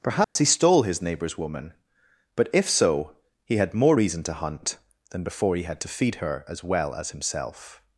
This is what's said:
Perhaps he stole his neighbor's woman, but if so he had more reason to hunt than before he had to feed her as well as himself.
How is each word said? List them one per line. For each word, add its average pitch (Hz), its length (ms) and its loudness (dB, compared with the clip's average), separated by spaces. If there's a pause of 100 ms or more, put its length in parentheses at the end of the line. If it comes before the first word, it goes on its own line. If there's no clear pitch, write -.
Perhaps 165 360 0
he 151 60 6
stole 170 360 6
his 92 200 -2
neighbor's 85 360 -4
woman, 76 360 -8 (640)
but 120 180 2
if 190 140 4
so 78 500 2 (280)
he 113 120 0
had 95 160 0
more 143 220 4
reason 87 320 2
to 85 80 -4
hunt 76 440 -6 (340)
than 90 140 -8
before 90 320 -2
he 90 60 -4
had 85 180 -8
to - 80 -10
feed 120 280 -2
her 73 300 -6
as 85 160 -10
well 85 320 -2
as 78 160 -8
himself. - 720 -10 (140)